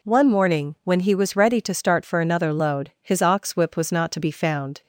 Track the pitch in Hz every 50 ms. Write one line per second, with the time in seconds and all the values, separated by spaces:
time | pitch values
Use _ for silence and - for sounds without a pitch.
0 | _ 208 226 262 285 277 214 196 190 180 165 151 143 147 151 _ _ 185 180 180
1 | 185 208 196 185 196 190 - 196 202 233 247 226 - - 180 - - 190 175 165
2 | - - - 170 165 165 170 170 175 156 151 156 160 151 143 139 139 - _ _
3 | _ - 196 180 190 170 185 202 - - - 185 165 160 - 170 160 - 180 170
4 | 165 160 - 160 156 156 147 - - 160 151 143 139 135 147 - _